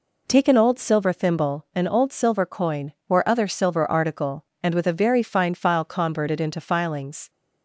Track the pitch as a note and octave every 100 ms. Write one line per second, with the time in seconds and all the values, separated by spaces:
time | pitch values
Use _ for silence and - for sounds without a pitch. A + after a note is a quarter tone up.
0 | _ _ - C4 C#4 B3+ A#3 B3 - G#3+
1 | F#3+ F3 F3+ E3+ D3 C#3+ _ F#3 F3 G#3+
2 | C4+ - A#3 G#3 F3+ - E3+ D3 C#3+ _
3 | _ F#3 - A#3+ G3+ - F#3 E3 D3+ D#3+
4 | D#3+ - C#3+ C#3 _ _ F3+ E3+ F3 E3
5 | G#3+ B3 A3 G3 F3 F3 F3+ E3+ D#3 -
6 | E3 D#3+ D3+ D#3 D#3 D#3 - E3+ E3+ D3
7 | C#3 D3 - _ _ _